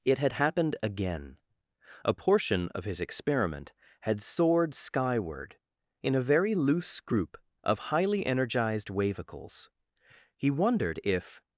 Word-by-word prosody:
It 135 - +4
had 135 -2 +1
happened 155 +4 +1
again. 90 -10 -4 0.7
A - - +3
portion 105 - +2
of - - -7
his - - -4
experiment 95 - -1 0.3
had 110 -1 -1
soared 165 +4 +4
skyward, 125 -10 -1 0.4
in 135 - 0
a 130 0 +1
very 185 +9 +4
loose 160 +1 +1
group - - -2 0.3
of - - 0
highly 195 +6 +2
energized 115 -5 0
wavicles. 100 0 -4 0.7
He 140 - +2
wondered 210 - +1
if 95 -3 -2
130 Hz, 125 wpm, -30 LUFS, 105-165 Hz, 0.7 s, It